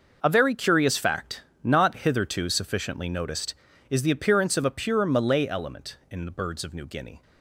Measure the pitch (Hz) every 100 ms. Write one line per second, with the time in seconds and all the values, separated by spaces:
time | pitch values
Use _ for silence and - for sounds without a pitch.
0 | _ _ 156 208 269 240 - 165 143 -
1 | 104 78 - - _ _ 117 151 185 -
2 | 160 123 98 - 87 - 95 98 - -
3 | 87 87 82 78 - - _ _ _ 131
4 | 147 143 - 202 190 - 135 - - 226
5 | 190 123 117 143 147 95 76 - - -
6 | _ 90 87 87 90 80 82 82 73 78
7 | 62 - _ _